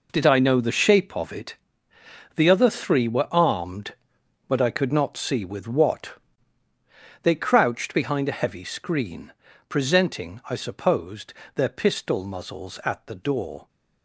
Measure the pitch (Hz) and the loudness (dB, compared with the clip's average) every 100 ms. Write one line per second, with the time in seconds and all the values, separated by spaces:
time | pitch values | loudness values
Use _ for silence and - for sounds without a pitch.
0 | _ 156 147 135 131 131 117 - - 202 | _ 2 4 6 4 2 0 0 4 4
1 | - - 82 98 - - _ _ _ _ | 2 -8 -8 -8 -12 -18 _ _ _ _
2 | - - - - 160 185 247 - - 147 | -20 -20 -14 2 4 6 4 2 2 2
3 | 117 120 147 175 160 98 87 95 104 - | 4 0 2 4 4 2 -4 -8 -12 -16
4 | _ _ _ _ _ 127 123 - 135 147 | _ _ _ _ _ 0 0 0 0 0
5 | 143 - - 127 92 98 104 131 143 - | -2 -6 -4 -4 -4 -10 -4 2 2 0
6 | - - _ _ _ _ _ _ _ _ | -10 -20 _ _ _ _ _ _ _ _
7 | - - 170 165 - 240 135 120 - 165 | -20 -2 0 0 4 4 4 0 -4 -4
8 | 127 143 139 - 117 90 95 - - 156 | -2 -2 -2 -2 -4 -4 -12 -12 -4 -4
9 | 101 78 - _ _ _ _ 147 135 185 | -4 -8 -16 _ _ _ _ -2 2 2
10 | 175 - 85 110 - 123 - - 190 131 | 2 -4 -12 -12 -10 -8 -8 -2 0 0
11 | 85 104 - - - - 127 - - - | -4 -14 -16 -20 -10 -2 -2 0 -2 -2
12 | - 110 98 92 - 92 90 - - 117 | -4 -4 -4 -10 -10 -12 -12 -8 -8 -8
13 | - 98 143 135 82 71 _ _ _ _ | -12 -8 -4 -4 -6 -12 _ _ _ _